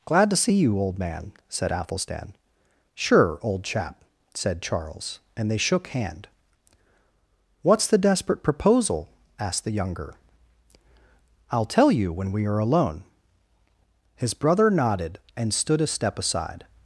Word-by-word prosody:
"Glad 195 +7 +5
to 195 - +1
see 200 +5 +4
you, 135 - +3
old 95 -1 -2
man," 90 +1 -7
said - - -3
Athelstan. - - -6 0.6
"Sure, - - +4
old 95 -4 -4
chap!" - - -5 0.3
said 85 - -3
Charles; 80 -4 -6 0.2
and 110 -1 -2
they 110 - -1
shook 180 - +1
hand. 120 - -7 1.3
"What's 210 +7 +5
the 215 - +5
desperate 195 -2 +1
proposal?" 190 - +2 0.3
asked - - -3
the 110 - -5
younger. 95 -5 -6 1.4
"I'll 115 -2 0
tell 260 - +5
you 95 - 0
when 95 +4 -5
we 105 +1 -2
are 105 0 -1
alone." 115 - +1 1.1
His 120 -4 -2
brother 170 - +4
nodded 100 - -1 0.2
and 115 -3 -3
stood 155 +9 +2
a 155 - +1
step - - -2
aside. - - -3
115 Hz, 140 wpm, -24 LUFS, -, 1.4 s, Glad